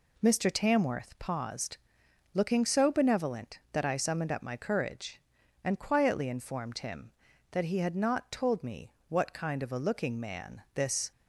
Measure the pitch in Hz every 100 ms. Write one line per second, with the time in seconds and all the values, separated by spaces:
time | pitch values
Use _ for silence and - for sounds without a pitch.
0 | _ _ 220 226 190 - 214 226 147 123
1 | - - - 165 113 123 - - _ _
2 | _ _ _ 180 208 240 233 - 277 302
3 | 262 208 151 117 113 - _ 151 143 135
4 | - 165 156 147 123 120 - 208 131 -
5 | - - _ _ _ _ - 196 - 294
6 | 277 - 135 123 - 131 117 120 120 80
7 | 110 _ _ _ _ 180 165 190 175 180
8 | 220 247 - - 254 214 123 98 - _
9 | _ 165 - - 160 143 127 127 156 233
10 | 139 117 113 87 52 110 - - 135 -
11 | - _